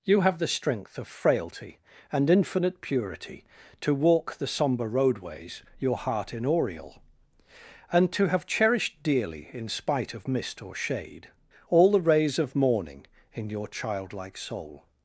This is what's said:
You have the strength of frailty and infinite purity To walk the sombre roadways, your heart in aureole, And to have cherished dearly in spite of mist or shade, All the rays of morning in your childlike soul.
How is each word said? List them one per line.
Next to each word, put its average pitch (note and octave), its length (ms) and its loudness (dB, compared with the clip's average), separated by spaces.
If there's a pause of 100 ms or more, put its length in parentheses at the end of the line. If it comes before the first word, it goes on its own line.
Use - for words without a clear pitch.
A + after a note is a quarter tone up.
You G3 180 6
have F3 180 4
the E3+ 80 0
strength - 500 -4
of D#2+ 100 -10
frailty G2 680 -2 (340)
and C#3 160 2
infinite F3+ 540 2
purity G#2 640 -6 (380)
To D3+ 120 0
walk D#3+ 440 2
the C#3 100 -6
sombre B2+ 400 0
roadways, G2+ 760 -2 (180)
your B2+ 160 0
heart A2 360 -4
in A#2 140 -6
aureole, G#2 560 -4 (880)
And F3 220 4
to G3+ 140 2
have F#3 200 -2
cherished - 560 0
dearly F#2+ 500 -2
in A2+ 160 -8
spite - 460 -4
of G#2+ 140 -10
mist B2+ 340 -4
or F#2 120 -12
shade, E2 560 -8 (380)
All F3+ 240 8
the G3 100 4
rays D#3 360 4
of D3 180 -2
morning G2 520 0 (240)
in G#2+ 180 -8
your G#2 200 -8
childlike G2 680 -8
soul. D#2 500 -12 (180)